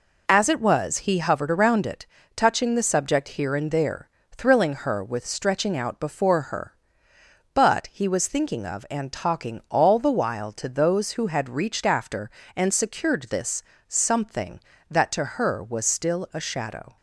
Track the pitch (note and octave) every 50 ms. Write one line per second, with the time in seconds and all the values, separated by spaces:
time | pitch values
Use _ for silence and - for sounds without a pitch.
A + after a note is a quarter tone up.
0 | _ _ _ _ _ - F#3+ G3+ G#3+ D4+ D#4+ - A3+ G#3 E3+ B2+ G2 D#2+ - -
1 | - G#3 F#3+ F3 D#3+ F3 D#3+ C#3 D3 C#3+ E3+ F3 G#3 A#3 A#3+ G#3+ D#3 A2+ - _
2 | - _ _ _ _ _ _ - A3+ A3+ A3+ - B3+ A#3+ A#3 A#3 A3+ - - D3+
3 | C#3 C#3 D#3 C#3+ C#3+ - - - D3 C3 C#3 C#3+ D3+ D#3 D#3 D#3 D#3 B2 G2 F#2+
4 | - _ _ _ _ _ - - - B3 C4 A#3+ F#3 D3+ C#3 - - C#3 A2 G2+
5 | G2 A#2 B2 B2 - - - - - G3 F#3+ - - G#3 F3+ C3 A#2+ A#2 - _
6 | D#3 D3+ - - G3+ F#3+ F3+ D#3+ C3+ - - - - - _ _ _ _ _ _
7 | _ _ _ _ - - _ _ _ _ _ C4+ C4+ F#3 - - - - _ -
8 | G3 F#3+ F#3 F#3 - - - C#4 D#4 C#4+ - A#2 G2 - F#2+ G2+ A2+ - C#3 C#3+
9 | C#3 C3+ - - - F3 E3 D#3+ - A#2+ A2+ - _ _ A2+ B2+ D3+ F#3 G#3+ A#3
10 | A#3 D4 C4 F#3+ A#2+ A2+ A#2 G#2 G#2+ G#2+ G#2+ - - C3 B2+ C#3+ D3+ E3+ F#3 G3+
11 | G#3 - - - A#3 F#3+ D#3+ D3 C3+ B2+ B2 C#3 F#3+ A3 - - - G#3 E3 B2
12 | - - - G2+ G#2 - - - - - - - F#3 F#3+ F#3+ - A3+ G#3 - -
13 | - D#4+ C#4 D#3 - - A2 F#2 - - - - _ _ _ _ _ _ - -
14 | - - - A#2+ G#2+ - - B2 G2 F2+ - - _ _ _ _ _ _ D#3 E3
15 | B2+ - - - C#3+ - - - A#3+ F#3 G#2+ - G2 A2+ A#2 A2+ A2 - - -
16 | - E3 E3+ F3+ F#3 _ - D#3+ - - - C3+ A2+ A2 - - - - _ _